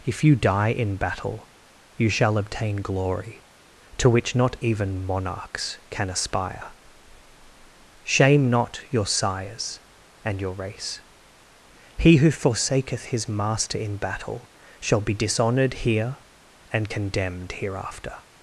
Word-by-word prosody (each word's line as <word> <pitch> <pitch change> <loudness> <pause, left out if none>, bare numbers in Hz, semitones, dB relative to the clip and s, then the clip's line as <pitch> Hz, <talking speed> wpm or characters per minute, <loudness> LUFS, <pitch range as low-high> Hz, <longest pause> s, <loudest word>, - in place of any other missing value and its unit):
If - - -4
you 155 -1 +9
die 105 -2 +2
in 115 -5 -1
battle, - - -5 0.5
you 115 -2 +2
shall 105 +1 +3
obtain 105 0 -3
glory 95 +2 -5 0.5
to 130 - +6
which 120 +1 +3
not 125 0 +2
even 100 -5 -2
monarchs 95 -2 -5
can 100 - -3
aspire. 90 - -3 1.3
Shame 135 -1 +6
not 120 0 0
your 115 -5 0
sires 95 0 -2 0.5
and 100 -3 -3
your 95 -2 -4
race. 95 +2 -8 1.0
He 165 0 +9
who 160 +2 +7
forsaketh 130 -1 0
his 120 -3 -3
master 105 0 -1
in 105 -2 -5
battle - - -7 0.3
shall - - +2
be 110 +2 -1
dishonoured 120 +5 +2
here 115 +3 -1 0.6
and 110 -2 -1
condemned 95 -4 -4
hereafter. 95 -2 -8
110 Hz, 120 wpm, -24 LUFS, 100-120 Hz, 1.3 s, you